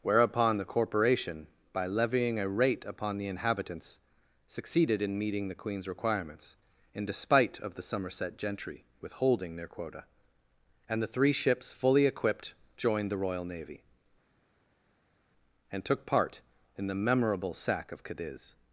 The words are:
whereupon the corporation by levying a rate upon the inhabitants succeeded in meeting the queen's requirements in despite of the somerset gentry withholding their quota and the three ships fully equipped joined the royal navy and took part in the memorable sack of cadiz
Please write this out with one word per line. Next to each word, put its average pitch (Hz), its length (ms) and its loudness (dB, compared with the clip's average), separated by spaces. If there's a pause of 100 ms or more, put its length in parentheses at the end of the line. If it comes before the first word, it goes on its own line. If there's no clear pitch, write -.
whereupon 113 560 4
the 98 80 -4
corporation 107 800 0 (260)
by 92 120 -2
levying 117 540 0
a 98 100 0
rate 117 360 2
upon 104 320 -4
the 101 100 -4
inhabitants 95 720 -4 (480)
succeeded 117 540 0
in 101 180 -2
meeting 101 280 -2
the 92 80 -6
queen's 98 320 -6
requirements 92 680 -4 (380)
in 104 120 -4
despite 127 540 2
of 104 180 -10
the - 80 -10
somerset 92 540 -6
gentry 101 480 -6 (160)
withholding 95 560 0
their 85 100 -10
quota 78 380 -10 (840)
and 113 140 0
the 107 40 -2
three 139 260 4
ships - 400 0
fully 135 340 6
equipped - 480 0 (220)
joined 107 340 0
the 101 60 -2
royal 92 280 -2
navy 82 380 -10 (1900)
and 98 140 -4
took - 200 0
part - 360 0 (360)
in 98 120 -4
the 98 60 -2
memorable 101 600 2
sack - 380 -4
of - 100 -12
cadiz 78 520 -10 (180)